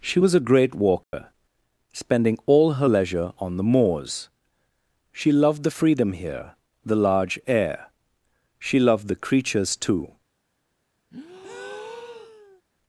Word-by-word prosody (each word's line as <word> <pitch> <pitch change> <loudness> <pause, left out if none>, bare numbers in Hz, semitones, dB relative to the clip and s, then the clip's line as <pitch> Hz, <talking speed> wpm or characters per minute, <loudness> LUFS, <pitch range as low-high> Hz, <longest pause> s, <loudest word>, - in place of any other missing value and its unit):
She 180 - -1
was 185 0 +4
a 180 - +6
great 130 +1 +3
walker, 95 -3 -2 0.6
spending 115 -2 -1
all 150 +2 +5
her 140 0 0
leisure 90 -7 0
on 90 -2 -8
the 95 - -4
moors. 110 - 0 0.8
She 155 - -1
loved 150 +1 +2
the 160 - 0
freedom 150 -8 +1
here, 90 -1 -11 0.3
the 110 -1 -2
large 95 -3 0
air. - - -2 0.7
She 135 - 0
loved 110 -5 +2
the - - -3
creatures, 125 -8 -1
too. - - -4
120 Hz, 115 wpm, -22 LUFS, 95-140 Hz, 0.8 s, a